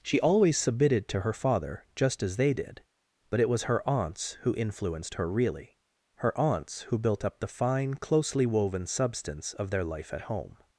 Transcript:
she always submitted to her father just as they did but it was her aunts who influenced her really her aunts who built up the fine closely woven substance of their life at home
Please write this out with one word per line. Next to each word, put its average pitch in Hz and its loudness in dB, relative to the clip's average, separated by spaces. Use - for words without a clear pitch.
she - 2
always 175 6
submitted 123 2
to 95 0
her 107 0
father 90 0
just - 0
as 95 -2
they 135 4
did - -6
but 110 2
it 113 4
was 120 2
her 117 0
aunts 104 -2
who 113 0
influenced 98 -4
her 85 -2
really 92 -2
her - 0
aunts 120 -2
who - -2
built 113 0
up - -4
the 104 -4
fine 135 -2
closely 147 2
woven 98 2
substance 113 -4
of 98 -4
their 98 0
life 80 -6
at - -8
home 78 -8